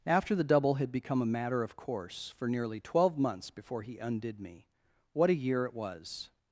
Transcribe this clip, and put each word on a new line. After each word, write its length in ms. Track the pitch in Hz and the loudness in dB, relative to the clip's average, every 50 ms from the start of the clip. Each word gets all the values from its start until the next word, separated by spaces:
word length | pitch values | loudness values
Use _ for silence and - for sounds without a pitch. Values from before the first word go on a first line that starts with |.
| _ | _
After 280 | 160 165 185 - - 214 | 4 2 2 4 2 0
the 100 | 185 160 | 0 4
double 320 | 139 151 147 139 139 143 | 6 4 6 6 4 2
had 160 | 135 139 123 | 2 -2 -2
become 300 | 127 127 - - 139 127 | -2 -6 -4 0 0 0
a 60 | 123 | 2
matter 340 | 113 117 117 120 120 127 123 | 0 0 0 -2 -2 -2 -2
of 140 | 117 104 - | -2 -4 -8
course, 540 | - - - 123 101 87 90 - - - | -12 -8 -6 -6 -6 -6 -8 -12 -12 -12
for 200 | - - - 127 | -12 -8 -6 -2
nearly 320 | 120 123 123 120 110 110 107 | -2 0 -2 -2 -4 -6 -8
twelve 380 | - - - 165 180 185 165 | -10 2 4 6 6 6 4
months 320 | 143 135 123 98 92 - - | 2 0 0 0 -4 -10 -12
before 320 | _ - - - 127 113 | _ -16 -10 -8 -8 -8
he 160 | 104 120 120 | -6 -8 -10
undid 420 | - 113 120 117 110 110 113 107 104 | -8 -4 -4 -2 -2 -4 -6 -8 -8
me, 280 | 98 87 87 85 - _ _ _ _ _ _ _ _ _ | -12 -12 -12 -16 -20 _ _ _ _ _ _ _ _ _
what 180 | _ 147 - 180 | _ 4 4 4
a 40 | 185 | 4
year 320 | 151 127 131 131 127 127 | 2 2 0 2 2 0
it 80 | 120 | -2
was! 580 | 120 113 110 95 90 82 82 - - - - - _ _ _ _ | -4 -6 -8 -6 -8 -10 -12 -14 -12 -14 -14 -16 _ _ _ _